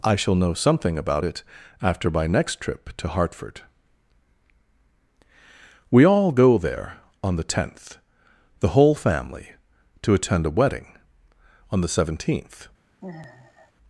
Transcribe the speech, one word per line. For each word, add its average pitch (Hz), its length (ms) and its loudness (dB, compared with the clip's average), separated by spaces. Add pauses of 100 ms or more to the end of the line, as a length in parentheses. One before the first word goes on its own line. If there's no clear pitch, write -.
I 107 120 2
shall 98 200 0
know 90 200 2
something 139 420 0
about 73 280 -2
it 85 200 -8 (380)
after 90 280 0
my 80 180 0
next 113 340 -2
trip - 360 -10
to 87 120 -8
Hartford. - 520 -6 (2250)
We 127 140 8
all 196 260 4
go 123 260 6
there 64 420 -6 (240)
on 95 120 0
the 82 80 -4
tenth - 540 -8 (640)
the 95 80 0
whole 143 260 4
family 67 580 -6 (500)
to 104 140 2
attend 87 280 -2
a 78 60 -2
wedding, 104 480 -4 (720)
on 95 120 -2
the 82 60 -2
seventeenth. - 800 -6 (1200)